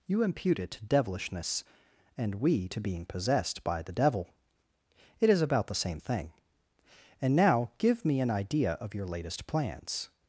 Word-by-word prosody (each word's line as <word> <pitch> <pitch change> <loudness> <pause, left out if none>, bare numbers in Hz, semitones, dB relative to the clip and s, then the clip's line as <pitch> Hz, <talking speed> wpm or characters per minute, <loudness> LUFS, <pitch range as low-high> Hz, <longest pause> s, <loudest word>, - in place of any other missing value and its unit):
You 205 +5 +2
impute 180 -4 +1
it 90 - -6
to 110 - -11
'devilishness' 95 -8 0 0.5
and 105 -5 -2
we 110 - +2
to 100 +4 -6
being 90 -5 -5
'possessed 90 0 -1
by 85 -1 -2
the 90 +1 -11
devil.' 145 +8 +2 0.9
It 220 - +5
is 195 -6 +7
about 140 -8 +2
the 100 - -7
same 90 -4 -1
thing. - - -5 0.9
And 130 +1 +3
now 160 -10 +5
give 235 +1 +3
me 140 -4 +2
an 125 -2 +1
idea 105 +8 0
of 105 - -9
your 100 -2 -5
latest 85 -1 -7
plans. 155 -3 -3
115 Hz, 170 wpm, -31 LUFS, 95-155 Hz, 0.9 s, is